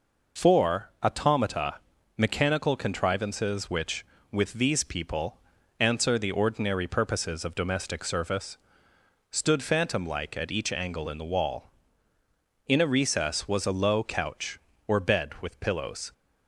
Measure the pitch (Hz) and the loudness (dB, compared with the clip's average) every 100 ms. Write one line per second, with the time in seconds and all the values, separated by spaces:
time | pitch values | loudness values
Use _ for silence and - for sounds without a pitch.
0 | _ _ _ - 170 180 87 92 - _ | _ _ _ 4 6 6 4 0 -4 _
1 | 110 - 147 147 107 - 73 - _ _ | -2 2 2 4 2 0 -4 -6 _ _
2 | _ - 110 - 147 151 151 131 110 92 | _ -2 0 2 2 2 0 0 -2 0
3 | 110 98 104 - 104 101 - 85 80 - | 0 0 -2 -2 -2 -2 -2 -2 -2 -6
4 | - _ _ 101 101 113 127 151 - - | -10 _ _ 0 0 2 0 2 -2 -6
5 | 82 80 87 - _ _ _ _ 110 120 | -4 -4 -4 -8 _ _ _ _ 2 4
6 | - 117 101 95 107 113 104 95 87 - | 2 2 0 2 0 0 0 0 0 0
7 | 110 101 - 80 87 - 90 92 - 87 | 0 -2 -2 -4 -4 -4 -2 -2 -4 -8
8 | - 101 95 98 - - _ _ _ _ | -4 -4 -2 -4 -6 -18 _ _ _ _
9 | _ _ _ - - 151 - 160 160 101 | _ _ _ -2 2 2 2 0 2 -2
10 | 85 73 76 - 80 104 - 98 90 85 | -2 -4 -6 -6 -4 -2 -2 -4 -4 -4
11 | 78 76 80 92 76 62 - _ _ _ | -6 -6 -2 0 0 -4 -12 _ _ _
12 | _ _ _ _ _ _ - 135 165 131 | _ _ _ _ _ _ 0 4 4 2
13 | 139 - 76 - - 101 98 95 101 107 | 2 0 0 -2 -2 0 0 2 2 2
14 | 113 - 80 - - - _ _ - 104 | 0 -4 -4 -6 -12 -12 _ _ 0 2
15 | 90 101 76 - 87 - - 87 60 - | 4 2 0 -8 -10 -4 -2 -2 -4 -10
16 | - _ _ _ | -14 _ _ _